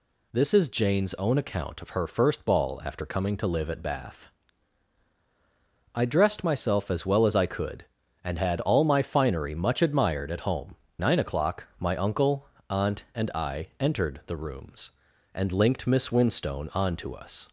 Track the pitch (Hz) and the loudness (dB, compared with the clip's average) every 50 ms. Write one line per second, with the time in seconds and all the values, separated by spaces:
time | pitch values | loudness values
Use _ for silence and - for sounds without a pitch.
0 | _ _ _ _ _ _ - 113 143 - - 202 175 127 - - 110 101 98 98 | _ _ _ _ _ _ 0 0 2 6 4 4 4 4 0 0 2 2 2 2
1 | 98 95 - - 98 107 127 143 - - - 90 71 - - - - - - 92 | 0 -2 -2 -2 0 2 2 2 0 -2 -4 -4 -4 -4 -8 -12 -14 -6 -4 -4
2 | 85 - - - 120 147 147 - - - 95 82 69 65 67 65 - 71 - - | -4 -2 2 2 2 2 2 0 2 2 4 4 4 0 -4 -6 -8 -8 -6 -6
3 | - - - 98 95 101 104 - - 95 85 80 78 76 82 - 80 85 71 65 | -8 -4 -2 -2 0 0 -2 0 -2 0 0 0 -2 -2 -4 -4 -4 -6 -6 -6
4 | 64 - - - - - _ _ _ _ _ _ _ _ _ _ _ _ _ _ | -8 -12 -16 -18 -20 -20 _ _ _ _ _ _ _ _ _ _ _ _ _ _
5 | _ _ _ _ _ _ _ _ _ _ _ _ _ _ _ _ _ _ _ 120 | _ _ _ _ _ _ _ _ _ _ _ _ _ _ _ _ _ _ _ -2
6 | 123 120 127 165 202 208 - - - 170 147 - - 117 101 101 - - 92 82 | 0 2 4 4 4 4 2 -2 -2 -2 -2 0 0 2 2 2 2 0 -4 -2
7 | - 95 98 110 113 107 98 101 90 87 - - 82 73 71 - - _ _ _ | 0 2 4 4 4 4 4 2 2 2 -2 -6 -6 -6 -6 -12 -16 _ _ _
8 | _ _ _ _ _ 90 87 82 95 90 87 85 - 95 107 135 156 156 143 139 | _ _ _ _ _ -6 -2 -2 0 0 0 -2 0 2 4 4 4 4 2 2
9 | 135 - - 143 131 127 92 80 73 71 76 80 90 110 135 - 175 156 143 147 | 0 2 2 2 4 4 2 0 -2 -4 -4 -2 0 0 2 2 0 2 2 2
10 | 117 90 78 71 69 71 82 82 - 101 87 71 65 - - _ _ _ _ - | 2 2 0 -2 -4 -6 -6 -4 -2 -2 -2 -2 -6 -10 -16 _ _ _ _ -2
11 | 90 113 165 170 - - - 80 76 80 - - - _ _ _ 87 87 92 - | 0 2 2 0 0 0 -2 0 0 -2 -4 -6 -16 _ _ _ -2 -2 0 0
12 | 92 104 107 - 139 139 143 139 - _ _ _ _ _ 98 98 98 101 101 - | -2 -2 0 2 2 0 0 -2 -6 _ _ _ _ _ -2 0 0 0 -2 -4
13 | - _ _ 117 110 - - 80 80 71 69 73 80 - _ _ 135 151 156 - | -10 _ _ -4 -4 -2 -2 -4 -4 -4 -4 -6 -8 -10 _ _ -2 -2 0 0
14 | 90 76 67 - - - 87 76 78 76 67 - - - - - - - _ _ | -2 -2 -4 -10 -10 -8 -8 -6 -6 -8 -8 -10 -16 -16 -16 -16 -16 -16 _ _
15 | _ _ _ _ _ _ _ - 98 95 95 95 104 120 131 - - 127 127 131 | _ _ _ _ _ _ _ -2 -2 0 2 4 4 4 2 0 0 0 0 2
16 | - - 117 120 123 117 - - - 73 69 69 76 73 - 95 98 92 85 78 | 0 2 2 2 2 2 0 -2 -4 -4 -4 -4 -8 -4 -2 0 0 0 -2 -4
17 | - 67 62 - - - - - - - | -6 -10 -10 -10 -12 -12 -10 -12 -10 -12